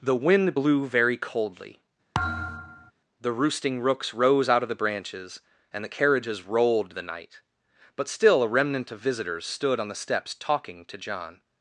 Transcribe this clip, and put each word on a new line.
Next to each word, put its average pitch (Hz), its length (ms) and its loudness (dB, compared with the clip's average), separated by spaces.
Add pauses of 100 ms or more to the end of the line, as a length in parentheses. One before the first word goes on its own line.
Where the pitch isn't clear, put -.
The 131 120 2
wind 175 400 4
blew 139 340 2
very 120 300 2
coldly, 104 640 -6 (1400)
the 120 100 -2
roosting 131 480 -2
rooks 131 320 -2
rose 127 380 4
out 120 120 4
of 113 60 -6
the 113 60 -6
branches, 101 680 -6 (320)
and 104 100 -8
the - 140 -12
carriages 117 520 0
rolled 110 480 2
the 90 100 -10
night; 85 400 -14 (540)
but 143 120 -4
still 185 340 6
a 113 60 2
remnant 131 420 0
of 107 80 -12
visitors 101 460 -2
stood 131 340 -2
on 104 100 -4
the 98 140 -10
steps - 300 -4
talking 90 540 -4
to - 100 -14
John. 90 440 -10 (200)